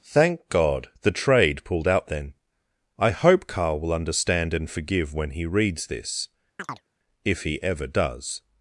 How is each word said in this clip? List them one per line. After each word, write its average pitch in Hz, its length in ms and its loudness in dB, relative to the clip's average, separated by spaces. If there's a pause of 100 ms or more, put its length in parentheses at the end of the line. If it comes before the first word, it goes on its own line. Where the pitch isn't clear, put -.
Thank 165 460 2
God, 73 400 0 (140)
the 101 80 4
trade 90 520 4
pulled 85 240 -2
out 92 200 2
then. 71 260 -6 (640)
I 110 140 2
hope 175 360 4
Carl 80 320 -2
will 82 140 -2
understand 82 600 0
and 80 160 -4
forgive 82 440 -2
when 76 180 -4
he 82 140 -6
reads 90 420 -2
this, - 400 -8 (960)
if 101 200 0
he 78 200 -2
ever 76 240 -2
does. 67 540 -4 (180)